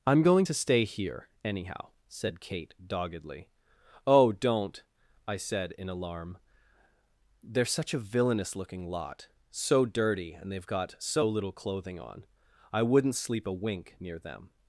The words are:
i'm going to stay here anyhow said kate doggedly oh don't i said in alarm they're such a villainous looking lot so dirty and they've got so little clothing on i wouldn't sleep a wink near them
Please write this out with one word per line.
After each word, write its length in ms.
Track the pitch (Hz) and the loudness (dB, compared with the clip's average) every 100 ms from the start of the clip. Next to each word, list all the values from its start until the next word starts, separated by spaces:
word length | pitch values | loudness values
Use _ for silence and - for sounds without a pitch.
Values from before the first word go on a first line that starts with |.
| - | 6
i'm 160 | 147 | 6
going 220 | 165 185 | 8 6
to 120 | 185 | 4
stay 320 | 151 - 120 110 | 0 4 4 4
here 420 | - 92 58 - _ | -2 -6 -6 -16 _
anyhow 460 | 107 98 90 - - _ _ | -6 -4 -6 -12 -14 _ _
said 320 | - 107 87 | -6 -6 -6
kate 360 | - 95 76 - 92 | -8 -8 -8 -18 -8
doggedly 640 | 95 90 82 73 71 - _ _ _ _ - - | -6 -4 -8 -12 -14 -16 _ _ _ _ -6 6
oh 260 | 139 123 | 8 8
don't 520 | 98 127 113 98 - _ _ _ _ - | 4 0 2 -2 -8 _ _ _ _ -10
i 100 | 101 | -8
said 340 | - 104 90 | -4 -4 -4
in 180 | - 92 | -8 -8
alarm 480 | 90 87 85 85 90 _ _ _ _ _ _ _ _ _ _ | -6 -8 -8 -10 -14 _ _ _ _ _ _ _ _ _ _
they're 240 | - 120 120 | -4 0 0
such 300 | - 156 143 | -2 -4 -6
a 40 | |
villainous 560 | 101 120 123 110 95 98 | -2 2 2 2 -2 -8
looking 300 | 92 92 87 | -8 -10 -6
lot 420 | 87 71 - - _ _ | -6 -8 -12 -20 _ _
so 360 | - - 135 123 | -10 2 4 4
dirty 480 | 113 110 98 85 | 2 0 0 -6
and 180 | 78 95 | -12 -10
they've 160 | 95 90 | -10 -4
got 300 | 98 90 - | -4 -4 -8
so 280 | - 156 110 | -4 0 2
little 240 | 107 98 | 0 -4
clothing 480 | - 104 98 92 90 | -6 -6 -6 -8 -12
on 260 | 58 50 - _ _ _ - | -12 -16 -20 _ _ _ -6
i 120 | 107 | 0
wouldn't 320 | 117 139 135 123 | 4 4 4 -2
sleep 320 | - 113 104 | -4 -4 -4
a 60 | |
wink 440 | 92 107 95 85 - | -4 -4 -6 -10 -14
near 220 | 92 82 | -12 -10
them 300 | 82 55 - _ | -12 -14 -18 _